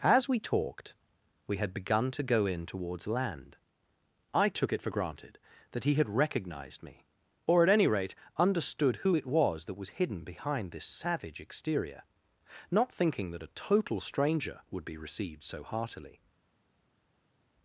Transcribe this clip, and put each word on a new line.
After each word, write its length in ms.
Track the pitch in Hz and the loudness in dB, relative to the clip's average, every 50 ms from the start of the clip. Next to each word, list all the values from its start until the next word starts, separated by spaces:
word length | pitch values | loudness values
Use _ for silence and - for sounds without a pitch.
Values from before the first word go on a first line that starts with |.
| - | 6
As 240 | 151 214 262 254 | 6 6 6 4
we 120 | - 262 220 | 2 -2 -2
talked, 560 | - - - 98 78 65 - - - - - _ _ _ _ _ _ _ _ _ _ | 0 0 0 0 0 -2 -6 -12 -18 -20 -20 _ _ _ _ _ _ _ _ _ _
we 120 | - 104 | -4 -2
had 180 | 92 107 92 92 | -2 -2 -4 -4
begun 340 | 98 95 - 107 110 120 131 | -8 -2 0 2 2 2 0
to 120 | 131 - 139 | -2 -4 0
go 240 | 123 120 110 104 | 2 2 2 4
in 180 | 98 90 85 85 | 2 0 -2 -4
towards 400 | - - 95 90 87 90 87 - | -6 -6 -6 -4 -4 -4 -4 -4
land. 520 | 104 110 123 131 113 82 69 65 69 71 _ _ _ _ _ _ _ _ _ _ _ _ _ _ _ - | -2 -2 -2 -2 -2 -4 -8 -12 -16 -20 _ _ _ _ _ _ _ _ _ _ _ _ _ _ _ 2
I 160 | 156 196 208 | 2 2 2
took 240 | - - - - 113 | 2 0 -2 0 -2
it 80 | 101 | -2
for 80 | - | -2
granted 520 | 110 - 107 95 82 71 - - - - - _ - - - - _ | -2 -2 -2 -2 -2 -6 -10 -14 -18 -20 -20 _ -20 -20 -20 -20 _
that 100 | - 123 | -8 -2
he 120 | 117 143 143 | 0 2 2
had 140 | 143 147 110 | 2 2 2
recognized 760 | 101 120 151 151 - 117 95 90 80 71 69 64 - - - | 2 0 0 2 0 -4 -4 -4 -10 -10 -10 -12 -14 -14 -14
me, 200 | 73 71 - _ _ _ _ _ _ _ _ _ | -16 -16 -18 _ _ _ _ _ _ _ _ _
or 180 | - 175 175 170 | 4 6 6 8
at 40 | 175 | 8
any 200 | 208 220 196 131 | 6 6 6 4
rate 260 | 107 101 95 95 - - - - _ | 4 2 0 -2 -6 -12 -18 -8 _
understood 680 | - 170 196 190 180 - - - - 151 131 117 - | 2 4 4 4 2 -2 -4 0 2 4 2 2 4
who 160 | - 196 180 | 2 2 2
it 120 | 156 - | 2 0
was 400 | 131 135 160 143 101 82 80 - | 2 2 4 4 4 2 -2 -6
that 120 | - 95 | -8 -8
was 220 | 101 98 - - - | -8 -8 -10 -2 -2
hidden 240 | 185 151 107 85 78 | -2 -2 -2 -6 -6
behind 480 | 71 87 - - 147 147 123 101 87 | -8 -10 -6 -4 -4 -2 -2 -4 -6
this 140 | 82 78 - | -8 -8 -8
savage 540 | - - - - - 175 - - 82 78 - | -6 -6 -4 -2 -4 -4 -4 -6 -10 -10 -12
exterior, 640 | 80 _ - - - 156 160 131 90 73 69 - - _ _ _ _ _ _ _ _ - - - - _ | -14 _ -12 -6 -4 0 0 0 -2 -2 -8 -14 -20 _ _ _ _ _ _ _ _ -20 -20 -20 -6 _
not 200 | 175 202 247 - | 2 2 2 2
thinking 380 | - - 180 165 - - 98 87 | 0 2 2 2 2 0 -6 -6
that 140 | 85 82 80 | -6 -8 -10
a 100 | - _ | -12 _
total 460 | - - - 202 220 208 - 117 95 | -14 0 2 2 2 4 2 -4 -4
stranger 640 | - - - - 143 151 165 156 - 92 - - _ _ | -4 -4 0 2 2 2 2 0 -2 -4 -8 -10 _ _
would 120 | - 92 76 | -8 -8 -6
be 140 | 85 80 | -8 -10
received 460 | 78 80 78 - - 104 87 76 73 - | -10 -10 -8 -6 -6 -6 -6 -6 -10 -10
so 180 | - - 78 | -8 -8 -8
heartily. 600 | 73 - 107 113 113 113 - - 73 - - _ _ _ _ _ _ _ _ _ _ _ _ _ _ _ _ _ _ _ _ _ _ _ _ _ _ _ _ _ | -8 -6 -6 -6 -4 -6 -8 -12 -14 -16 -18 _ _ _ _ _ _ _ _ _ _ _ _ _ _ _ _ _ _ _ _ _ _ _ _ _ _ _ _ _